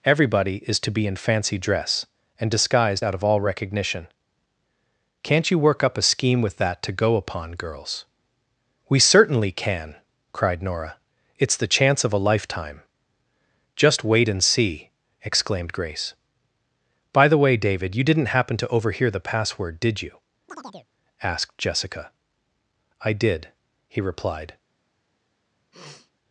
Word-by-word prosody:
Everybody 110 Hz, -10 st, +2 dB
is 110 Hz, -2 st, 0 dB
to -, -, -4 dB
be 110 Hz, 0 st, -1 dB
in 100 Hz, -2 st, -4 dB
fancy 105 Hz, 0 st, -1 dB
dress, 90 Hz, -, -1 dB, 0.3 s
and 110 Hz, -, -2 dB
disguised 110 Hz, -2 st, +2 dB
out 100 Hz, -, -2 dB
of 105 Hz, -, -6 dB
all 105 Hz, -1 st, +3 dB
recognition. 100 Hz, -3 st, -4 dB, 1.2 s
Can't 155 Hz, +4 st, +2 dB
you 180 Hz, -, +3 dB
work 150 Hz, -1 st, +3 dB
up 130 Hz, -, +1 dB
a -, -, -4 dB
scheme 125 Hz, -2 st, +3 dB
with 105 Hz, -4 st, -3 dB
that 90 Hz, -2 st, -2 dB
to 100 Hz, -, -5 dB
go 115 Hz, +3 st, +2 dB
upon, 90 Hz, -4 st, -8 dB
girls?" -, -, -9 dB, 0.8 s
"We 135 Hz, -1 st, +4 dB
certainly 130 Hz, -, +7 dB
can," 80 Hz, -7 st, -5 dB, 0.3 s
cried 90 Hz, 0 st, -2 dB
Nora. 85 Hz, -4 st, -7 dB, 0.4 s
"It's -, -, +2 dB
the -, -, -2 dB
chance 135 Hz, -1 st, +4 dB
of 120 Hz, -, -1 dB
a 100 Hz, -1 st, 0 dB
lifetime." 85 Hz, -8 st, -2 dB, 0.9 s
"Just 150 Hz, -4 st, +4 dB
wait 110 Hz, +1 st, +4 dB
and 95 Hz, -4 st, +1 dB
see!" 95 Hz, -7 st, +2 dB, 0.3 s
exclaimed 85 Hz, -1 st, -1 dB
Grace. -, -, -6 dB, 1.0 s
"By 140 Hz, +2 st, +7 dB
the 160 Hz, -, +6 dB
way, 135 Hz, -3 st, +5 dB
David, 95 Hz, -2 st, -3 dB
you 130 Hz, -, +1 dB
didn't 160 Hz, -4 st, +2 dB
happen 120 Hz, -3 st, +1 dB
to 120 Hz, -, -3 dB
overhear 115 Hz, +1 st, 0 dB
the 95 Hz, -4 st, -8 dB
password, 100 Hz, -6 st, -4 dB
did 110 Hz, -4 st, -1 dB
you?" -, -, -14 dB, 1.0 s
asked -, -, -4 dB
Jessica. -, -, -4 dB, 0.9 s
"I 110 Hz, -, -1 dB
did," 105 Hz, -, -2 dB, 0.4 s
he -, -, -5 dB
replied. -, -, -7 dB
105 Hz, 140 wpm, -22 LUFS, 95-125 Hz, 1.2 s, certainly